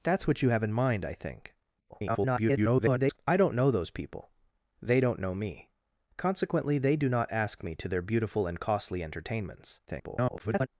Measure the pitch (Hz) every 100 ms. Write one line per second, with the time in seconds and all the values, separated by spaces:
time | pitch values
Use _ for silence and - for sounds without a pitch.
0 | - 165 - 147 127 113 107 110 131 107
1 | 73 - 78 57 - _ _ _ _ -
2 | 104 113 101 123 110 123 107 127 110 131
3 | 135 - - 175 147 113 135 107 82 -
4 | 71 - - _ _ _ _ _ - 127
5 | 123 104 92 92 104 76 - _ _ _
6 | _ - 180 196 185 165 139 147 135 151
7 | 139 123 - 110 107 - 92 80 92 90
8 | 87 113 107 107 87 85 - 104 - 90
9 | 80 82 - 113 90 - - - - -
10 | - - 127 - - 202 -